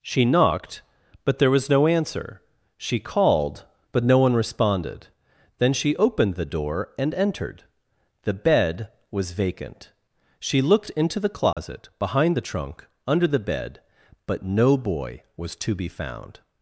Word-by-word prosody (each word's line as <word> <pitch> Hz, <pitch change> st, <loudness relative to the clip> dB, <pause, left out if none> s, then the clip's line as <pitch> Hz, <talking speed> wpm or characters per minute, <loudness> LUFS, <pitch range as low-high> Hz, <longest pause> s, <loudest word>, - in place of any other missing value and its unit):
She 125 Hz, -, +1 dB
knocked, 125 Hz, -, +2 dB, 0.4 s
but 135 Hz, 0 st, 0 dB
there 135 Hz, -3 st, +5 dB
was 135 Hz, +1 st, +2 dB
no 140 Hz, +2 st, +6 dB
answer. 165 Hz, -1 st, -2 dB, 0.4 s
She -, -, -2 dB
called, 75 Hz, -1 st, +1 dB, 0.3 s
but 120 Hz, -, +1 dB
no 130 Hz, +1 st, +6 dB
one 130 Hz, -1 st, +5 dB
responded. 110 Hz, -5 st, -1 dB, 0.5 s
Then 125 Hz, +2 st, +4 dB
she 145 Hz, +3 st, +1 dB
opened 205 Hz, -, +2 dB
the 85 Hz, -1 st, -4 dB
door 75 Hz, +1 st, -5 dB
and 140 Hz, +4 st, -1 dB
entered. 195 Hz, +1 st, -3 dB, 0.6 s
The 105 Hz, -, -1 dB
bed 100 Hz, -, +2 dB, 0.2 s
was 95 Hz, -4 st, -3 dB
vacant. 90 Hz, 0 st, -6 dB, 0.5 s
She 135 Hz, -, +1 dB
looked 210 Hz, +9 st, +3 dB
into 160 Hz, +6 st, -1 dB
the 205 Hz, -, +1 dB
closet, -, -, -3 dB
behind 155 Hz, +7 st, +2 dB
the -, -, -1 dB
trunk, 70 Hz, -1 st, -8 dB, 0.2 s
under 165 Hz, +6 st, +3 dB
the 145 Hz, -4 st, 0 dB
bed; 105 Hz, -, -6 dB, 0.5 s
but -, -, -4 dB
no 115 Hz, +9 st, +4 dB
boy 85 Hz, -, -6 dB
was 85 Hz, 0 st, -8 dB
to 110 Hz, -, -2 dB
be 90 Hz, -2 st, -6 dB
found. -, -, -11 dB
125 Hz, 150 wpm, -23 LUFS, 95-150 Hz, 0.6 s, no